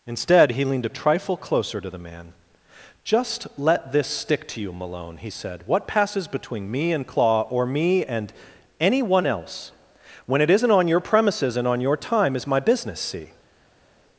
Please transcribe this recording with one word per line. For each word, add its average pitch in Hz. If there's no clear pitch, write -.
Instead, 143
he 135
leaned 131
a 110
trifle 175
closer 113
to 92
the 87
man: 85
"Just -
let 151
this 139
stick -
to 117
you, 95
Malone," 87
he 107
said, 90
"What 170
passes 202
between 107
me 151
and 147
Claw, 113
or 123
me 165
and 110
anyone 185
else, -
when 135
it 151
isn't 220
on 185
your 170
premises 190
and 123
on 123
your 139
time, 170
is 127
my 139
business 135
see?" 80